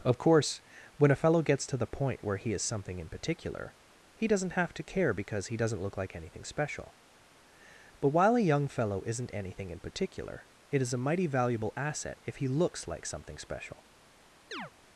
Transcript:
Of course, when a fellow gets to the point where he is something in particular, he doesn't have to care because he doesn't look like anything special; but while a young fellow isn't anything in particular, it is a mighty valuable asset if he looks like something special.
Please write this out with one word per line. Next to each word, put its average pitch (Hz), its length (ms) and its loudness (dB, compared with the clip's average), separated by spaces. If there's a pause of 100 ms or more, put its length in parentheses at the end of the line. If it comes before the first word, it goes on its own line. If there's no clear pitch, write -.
Of 123 140 4
course, - 440 4 (360)
when 143 140 8
a 139 40 8
fellow 165 280 6
gets 139 240 2
to 135 100 -2
the 117 100 0
point - 360 -2
where 101 140 0
he 107 160 -2
is - 100 -2
something 98 340 -4
in 82 120 -8
particular, - 680 -6 (400)
he 220 120 -2
doesn't 190 260 2
have 175 220 0
to 156 80 -8
care 165 300 0
because 101 340 -4
he 113 100 -4
doesn't 110 240 0
look 101 160 -4
like 95 180 -6
anything 80 280 -14
special; - 520 -6 (1040)
but 143 100 4
while 180 260 6
a 220 140 4
young 143 180 4
fellow 101 360 -2
isn't 117 280 -6
anything 95 380 -8
in 85 100 -10
particular, - 720 -8 (220)
it 139 100 2
is 123 100 0
a 127 120 -2
mighty 170 240 2
valuable 123 500 0
asset - 460 -6
if - 140 -8
he 135 100 -2
looks 147 400 0
like 82 180 -8
something 76 320 -10
special. - 480 -12 (1120)